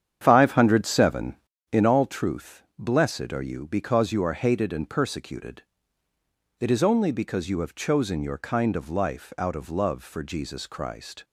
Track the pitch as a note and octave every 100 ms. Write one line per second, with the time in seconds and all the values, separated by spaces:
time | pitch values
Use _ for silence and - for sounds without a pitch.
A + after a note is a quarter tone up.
0 | _ _ - A#2+ C#3 - A#2 A2 - -
1 | F#2+ B1+ A#1 - _ _ _ A2 A2 C3
2 | C3 - F#2+ B1 - - _ - A2+ C3
3 | D#3 - B1 C2+ C2+ B1+ D2+ G2+ - A#2
4 | A2 G#2+ E2+ D#2+ B2 A#2+ G#2 E2 D#2 -
5 | C3 D#2 - B1+ A#1+ - _ _ _ _
6 | _ _ _ _ _ _ A#2 A#2 F3+ A#3
7 | G3 A2+ G#2+ G2+ F2 F#2 E2 - - D3
8 | G#2 E2 C#2+ C#2 - A#2+ A#2 F2 C#2+ F2+
9 | F2+ C2+ - - F2+ E2 C#2 E2+ G2+ C2
10 | - D#2+ C#2+ D#2+ C#2 C2+ - - C2+ A1+
11 | - - -